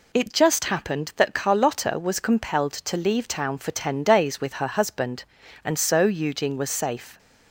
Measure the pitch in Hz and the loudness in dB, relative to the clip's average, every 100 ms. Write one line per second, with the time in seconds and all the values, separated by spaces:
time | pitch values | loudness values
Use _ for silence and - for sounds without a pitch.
0 | _ 254 240 - 320 - - 180 - 139 | _ -2 0 4 4 4 -2 -4 -2 -4
1 | 156 - - - 196 202 269 - - 156 | -4 0 0 2 0 4 4 2 -4 -2
2 | 175 190 - 226 - 151 143 - - 175 | -4 -2 0 0 2 0 0 -4 -6 -2
3 | 175 226 - - 139 139 - - 147 139 | 0 -2 -4 -4 -4 -4 -6 -4 -4 0
4 | 147 220 147 - 139 - 135 - - - | 4 4 4 -4 -8 -4 -4 -2 -2 -2
5 | 123 123 - _ - - - 156 - 160 | -4 -6 -14 _ -20 -12 -6 -2 0 2
6 | 202 180 156 143 143 135 139 - 143 120 | 2 0 -4 -2 -4 -2 -4 -2 -4 -6
7 | - - _ _ _ | -12 -20 _ _ _